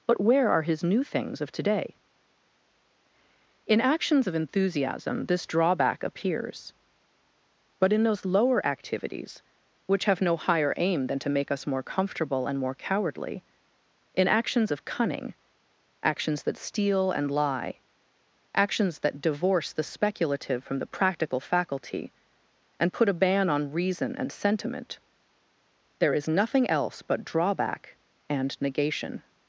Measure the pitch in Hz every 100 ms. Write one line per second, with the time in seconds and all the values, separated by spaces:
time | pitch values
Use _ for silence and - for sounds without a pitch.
0 | - 240 208 269 233 165 156 156 170 220
1 | 294 131 - 123 147 - 143 202 - _
2 | _ _ _ _ _ _ _ _ _ _
3 | _ _ _ _ _ _ - 220 254 320
4 | - 285 208 160 160 196 190 156 131 -
5 | - - - 180 - 160 165 175 127 -
6 | - - 190 156 - - - _ _ _
7 | _ _ _ _ _ _ _ _ 190 214
8 | 226 208 190 185 254 247 - 139 - -
9 | - 62 - - _ _ _ _ - 196
10 | - 180 180 170 - 165 147 - 185 165
11 | 127 135 143 143 143 139 - 131 - -
12 | 190 - 151 131 127 139 131 135 - 196
13 | 180 - 65 185 _ _ _ _ _ _
14 | _ - - 214 - 247 214 147 - -
15 | 220 - - - _ _ _ _ _ _
16 | - 151 - 147 - 123 - - 202 190
17 | 190 - 143 143 147 131 82 - _ _
18 | _ _ _ _ _ - 202 - 196 156
19 | - 143 160 143 185 185 - - 151 -
20 | 208 - 156 143 - 127 - 139 - -
21 | 190 180 156 131 - 180 175 139 - 87
22 | - _ _ _ _ _ _ _ 180 -
23 | 208 175 185 196 190 147 147 156 185 180
24 | 123 - 135 - 202 214 - 71 - -
25 | _ _ _ _ _ _ _ _ _ _
26 | 147 147 151 165 226 269 254 151 120 -
27 | - - - 160 175 180 113 - - -
28 | _ _ _ 143 135 - 139 135 147 -
29 | 73 - _ _